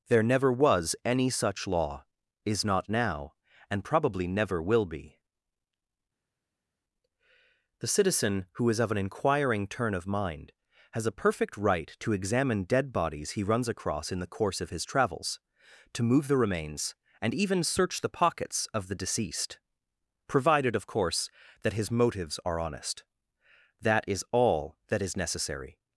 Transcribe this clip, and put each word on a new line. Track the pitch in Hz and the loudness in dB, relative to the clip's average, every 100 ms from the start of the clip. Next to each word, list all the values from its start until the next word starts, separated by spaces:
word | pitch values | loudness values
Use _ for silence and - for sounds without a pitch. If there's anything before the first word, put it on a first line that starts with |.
| _ | _
There | 120 | 4
never | 113 131 131 | 4 4 4
was | 123 143 92 82 - | 4 4 4 2 -2
any | 120 127 127 | 0 2 2
such | - 110 98 - | 0 -2 -2 -2
law, | 87 76 73 _ _ _ _ | 0 0 -6 _ _ _ _
is | 104 107 | -4 -2
not | 107 92 - | 0 0 0
now, | 110 117 76 71 _ _ - - | -2 0 -2 -8 _ _ -20 -6
and | 101 | -6
probably | - 160 147 92 87 | 0 2 2 0 0
never | 98 104 87 | 0 0 0
will | 82 117 | 2 2
be. | 95 76 73 _ _ _ _ _ _ _ _ _ _ _ _ _ _ _ _ _ _ _ _ _ _ _ _ _ _ _ | 2 -6 -14 _ _ _ _ _ _ _ _ _ _ _ _ _ _ _ _ _ _ _ _ _ _ _ _ _ _ _
The | 120 | -2
citizen | - 190 - 110 98 92 | 2 2 2 0 -2 -4
who | - 120 | 0 2
is | 110 | 2
of | 110 | 0
an | 107 | 0
inquiring | 95 - 139 143 139 107 98 | -2 0 0 2 2 0 -4
turn | - 113 | -4 -2
of | 95 95 | -2 -2
mind | 101 95 73 76 _ _ _ _ | -2 -2 -6 -14 _ _ _ _
has | 117 110 | -4 -4
a | - | 0
perfect | 208 - - - | 0 0 -4 0
right | 101 87 76 - | 0 0 -2 -6
to | - | -2
examine | 101 95 120 139 107 | -2 0 0 2 0
dead | 90 127 139 | 2 0 2
bodies | 110 82 73 76 | -2 -2 -4 -6
he | - | -4
runs | 98 113 117 | 0 0 0
across | - - 76 80 | -4 -4 -4 -4
in | 92 | -6
the | 90 | -6
course | - 104 - | -2 -2 -2
of | 92 | -6
his | 85 | -6
travels, | - 139 117 80 - - _ _ - - _ | -2 0 0 -2 -8 -10 _ _ -20 -20 _
to | - | -2
move | 117 131 139 | 4 4 4
the | 139 | 2
remains | 107 87 76 73 - - _ _ | 2 0 -4 -8 -8 -10 _ _
and | 110 | -4
even | 170 196 190 | 0 0 2
search | 160 - 185 - | 0 0 0 0
the | - | -6
pockets | - 170 - - - - | 0 0 0 -6 -4 -4
of | 110 92 | -6 -4
the | |
deceased, | 95 95 - 98 - - - _ _ _ _ _ _ - | -6 -4 -4 -4 -6 -8 -10 _ _ _ _ _ _ -2
provided, | 143 131 147 127 | 2 4 4 2
of | 104 - | -2 -2
course, | 117 85 - - _ - _ | 0 0 0 -6 _ -20 _
that | 110 | -2
his | 101 98 | -2 -2
motives | 117 120 104 80 - | 2 2 0 -8 -6
are | 90 82 | -4 -2
honest. | 82 65 - - _ _ _ _ _ _ _ _ | -2 -6 -10 -10 _ _ _ _ _ _ _ _
That | 110 107 - | 0 2 0
is | 98 - | -4 0
all | 120 120 80 76 _ _ | 4 4 2 -4 _ _
that | 107 | -2
is | 95 95 | -2 -4
necessary. | 85 87 - 71 67 _ _ | -4 -4 -6 -6 -10 _ _